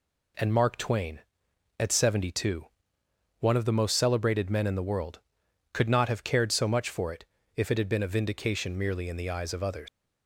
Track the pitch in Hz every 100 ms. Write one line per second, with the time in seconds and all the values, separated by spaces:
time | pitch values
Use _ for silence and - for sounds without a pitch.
0 | _ _ _ - 107 113 120 - - 113
1 | 82 78 _ _ _ _ _ - 110 -
2 | 120 104 92 - 107 82 - _ _ _
3 | _ _ _ _ 113 120 117 110 107 -
4 | 123 120 113 107 95 107 104 95 92 101
5 | 78 - _ _ _ _ _ - 113 123
6 | 120 113 - 127 113 - 107 120 - -
7 | 87 85 - _ _ - 110 113 101 107
8 | 98 110 107 104 117 101 92 92 98 92
9 | 90 87 90 87 87 90 98 85 76 _
10 | _ _